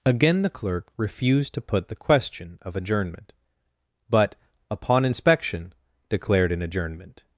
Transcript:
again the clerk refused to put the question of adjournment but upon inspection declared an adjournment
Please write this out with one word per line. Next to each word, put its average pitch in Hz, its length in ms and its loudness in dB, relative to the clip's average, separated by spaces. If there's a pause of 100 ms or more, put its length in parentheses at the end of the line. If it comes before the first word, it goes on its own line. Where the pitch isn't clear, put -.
again 147 380 2
the 190 80 0
clerk 90 380 -6 (100)
refused 127 560 -2
to 120 80 -6
put - 260 -2
the - 80 -10
question - 680 -2
of 90 120 -12
adjournment 95 580 -4 (760)
but 107 260 4 (360)
upon 127 340 0
inspection 120 680 0 (360)
declared 92 440 2
an 85 80 -2
adjournment 85 640 -8 (120)